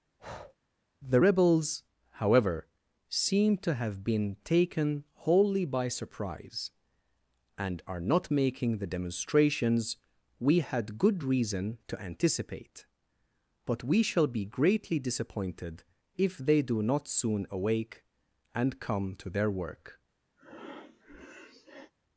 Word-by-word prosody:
The 125 -1 +4
Rebels, 175 -3 +5 0.3
however, 95 -10 +3 0.4
seem 210 +1 +3
to 170 -3 -1
have 110 -6 -5
been 105 -3 -1
taken 155 -4 +1
wholly 195 +3 +3
by 130 -5 -2
surprise 125 - -7 0.8
and 95 -4 -5
are 90 -2 -7
not 155 - +1
making 130 -5 +1
the 100 - -5
demonstrations 115 - +1 0.4
we 150 +8 +4
had 115 -7 -4
good 200 -7 +3
reason 115 -5 -1
to - - -8
anticipate; 105 - -3 0.8
but 120 0 -3
we 185 - +4
shall 170 -7 +3
be 115 -6 -4
greatly 160 - +1
disappointed 100 - -6 0.3
if 185 0 0
they 150 +2 +3
do 115 -4 -1
not 140 +6 0
soon 105 -5 0
awake, 110 +4 -3 0.5
and 125 +3 -1
come 100 -4 -3
to - - -10
their 105 +3 0
work. 90 -4 -9
125 Hz, 110 wpm, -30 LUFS, 100-155 Hz, 0.8 s, Rebels